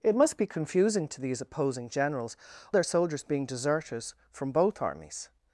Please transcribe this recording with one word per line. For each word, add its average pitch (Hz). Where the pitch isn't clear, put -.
(It 220
must 247
be 202
confusing 185
to -
these 131
opposing 131
Generals, 139
their 180
soldiers 170
being 139
deserters 131
from 135
both 180
armies.) 76